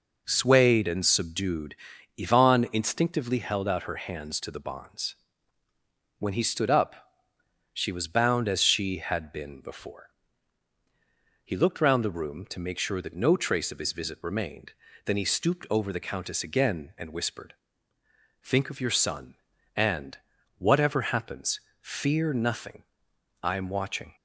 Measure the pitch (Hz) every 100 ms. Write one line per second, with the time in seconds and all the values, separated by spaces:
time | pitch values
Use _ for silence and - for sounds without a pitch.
0 | _ _ - - 123 131 123 113 95 87
1 | 87 - 85 82 98 82 76 - - -
2 | - - 92 120 131 123 120 110 - -
3 | 165 160 120 123 - 104 98 90 - 92
4 | - 82 76 - - 73 - 64 - -
5 | - - _ _ _ _ _ _ _ _
6 | _ _ 104 101 113 - 110 143 - -
7 | _ _ _ _ _ _ _ - - 87
8 | 82 117 120 123 107 95 - - 98 90
9 | - 85 78 - 71 67 - - - -
10 | - _ _ _ _ _ _ _ _ _
11 | _ _ _ _ _ 95 180 - 147 131
12 | 110 85 76 76 107 - 90 90 - 95
13 | 85 80 123 185 - 90 - 73 78 -
14 | 80 78 85 104 85 - - _ - -
15 | - 101 95 - 165 175 - 110 98 90
16 | - 95 - - 80 127 131 85 73 -
17 | 82 80 - - - - _ _ _ _
18 | _ _ _ _ - 127 135 139 123 -
19 | 98 73 64 - _ _ _ - 110 82
20 | 69 - _ _ _ _ 92 143 147 139
21 | - 113 - 64 - - _ _ - -
22 | 143 156 160 127 117 117 - - _ _
23 | _ _ _ _ 87 95 95 98 95 -
24 | - _